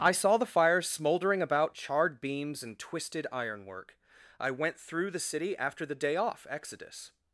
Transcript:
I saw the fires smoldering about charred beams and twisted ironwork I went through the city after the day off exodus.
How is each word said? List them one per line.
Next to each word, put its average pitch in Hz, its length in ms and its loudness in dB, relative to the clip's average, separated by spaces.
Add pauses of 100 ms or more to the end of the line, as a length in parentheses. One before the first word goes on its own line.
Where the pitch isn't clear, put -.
I 175 80 8
saw 202 260 6
the 233 100 2
fires 170 420 4
smoldering 175 540 2
about 147 320 2
charred 147 440 0
beams 139 440 -6
and 113 160 -12
twisted - 560 -6
ironwork 104 640 -8 (420)
I 131 100 0
went 151 280 -2
through 175 320 -4
the 175 100 -6
city 165 380 -4
after 139 260 -4
the 147 100 -6
day 143 220 0
off 214 320 -4
exodus. - 640 -12 (220)